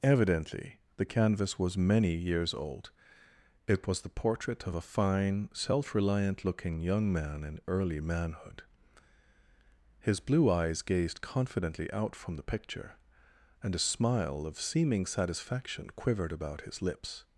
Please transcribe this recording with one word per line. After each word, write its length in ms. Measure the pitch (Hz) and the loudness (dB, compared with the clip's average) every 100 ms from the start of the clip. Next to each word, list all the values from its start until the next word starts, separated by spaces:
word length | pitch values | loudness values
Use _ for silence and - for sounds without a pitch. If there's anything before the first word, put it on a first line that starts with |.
Evidently 760 | 135 139 98 82 78 - - - _ - | 8 6 6 4 0 -8 -10 -16 _ -4
the 80 | |
canvas 540 | 101 117 110 104 98 - | 0 4 4 4 0 0
was 180 | 92 95 | 0 2
many 380 | 90 110 98 | 4 6 4
years 400 | 85 87 85 82 | 2 0 0 0
old. 340 | - 76 62 - _ - - - - _ _ - | -4 -8 -8 -14 _ -20 -20 -20 -20 _ _ 0
It 180 | 98 | 2
was 160 | - 92 | 2 -4
the 160 | - - | -4 -2
portrait 480 | 113 113 - 117 | 0 0 -4 -4
of 100 | - | -4
a 80 | 85 | -6
fine, 680 | - - 98 95 98 98 104 | -4 0 2 4 2 0 -4
self 400 | - - 135 143 | -6 0 0 0
reliant 520 | 107 101 101 98 92 | 0 2 2 0 0
looking 340 | 95 - 87 80 | -4 -2 -4 -2
young 320 | 85 101 107 | 0 2 2
man 320 | 85 76 73 | 0 -2 -6
in 160 | 76 76 - | -8 -8 -2
early 320 | 92 92 78 | 0 0 -2
manhood. 640 | 80 85 85 78 - - - _ _ - _ - _ _ _ _ _ _ _ _ | -2 0 -2 -6 -14 -18 -20 _ _ -20 _ -20 _ _ _ _ _ _ _ _
His 220 | - 101 | 0 0
blue 280 | - 147 135 | 2 4 6
eyes 320 | 87 82 80 | 4 2 -2
gazed 380 | - 92 82 - | 0 0 0 -4
confidently 720 | - 131 127 - 85 82 85 | -4 -2 -2 -2 -4 -4 -6
out 240 | 104 107 | -4 -6
from 220 | - - 80 | -6 -8 -8
the 120 | - | -6
picture 460 | 110 - - - - _ _ _ _ _ _ | -6 -6 -12 -12 -18 _ _ _ _ _ _
and 140 | 98 | -4
a 40 | 87 | -2
smile 680 | - - 117 123 78 71 | -2 0 0 2 0 -4
of 120 | 78 - | -8 -8
seeming 480 | - 160 160 107 | -2 0 2 2
satisfaction 840 | 92 - 87 85 - 123 - - - | 0 -2 -2 -4 -4 -6 -6 -10 -12
quivered 420 | - 131 107 82 | -4 -2 0 -2
about 300 | 80 76 73 | -4 -6 -8
his 200 | - - | -12 -4
lips. 440 | 92 - - - - | -4 -4 -12 -14 -16